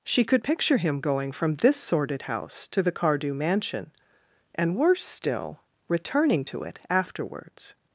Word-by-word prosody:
She 245 Hz, -, +3 dB
could 255 Hz, +3 st, +2 dB
picture 305 Hz, -2 st, +3 dB
him 150 Hz, -, -1 dB
going 135 Hz, -1 st, -1 dB
from 155 Hz, +1 st, -1 dB
this 265 Hz, -, +5 dB
sordid 150 Hz, -, 0 dB
house 115 Hz, -4 st, -6 dB
to 190 Hz, -, +1 dB
the 180 Hz, -, +2 dB
Cardew 150 Hz, -4 st, 0 dB
mansion, 175 Hz, +9 st, -2 dB, 0.6 s
and 170 Hz, +2 st, 0 dB
worse 360 Hz, +6 st, +4 dB
still, -, -, -4 dB, 0.3 s
returning 170 Hz, -, +2 dB
to 135 Hz, -, -6 dB
it -, -, -12 dB
afterwards. 185 Hz, 0 st, -3 dB
170 Hz, 150 wpm, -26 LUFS, -, 0.6 s, this